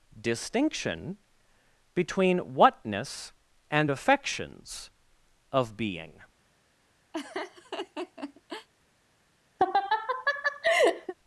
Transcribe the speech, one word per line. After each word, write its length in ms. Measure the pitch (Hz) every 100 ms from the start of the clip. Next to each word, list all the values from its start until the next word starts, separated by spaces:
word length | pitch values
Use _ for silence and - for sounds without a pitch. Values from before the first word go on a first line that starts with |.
| _ 113
DISTINCTION 1000 | 117 117 - 233 302 - - 82 110 202 _ _ _ _ _ _ _
BETWEEN 600 | - 180 - 185 180 -
WHATNESS 800 | 131 226 - 113 101 127 - - _ _ _ _
AND 220 | 151 151
AFFECTIONS 1000 | 135 - 277 - - 73 50 - - - _ _ _ _ _ _
OF 260 | 135 117 104
BEING. 480 | 110 85 80 - - _ _ _ _ _ _ _ _ 320 - - - - - - - - 349 - 285 - _ 440 - _ _ _ _ _ _ _ _ _ 370 392 392 440 440 494 571 571 571 - 659 679 523 - - -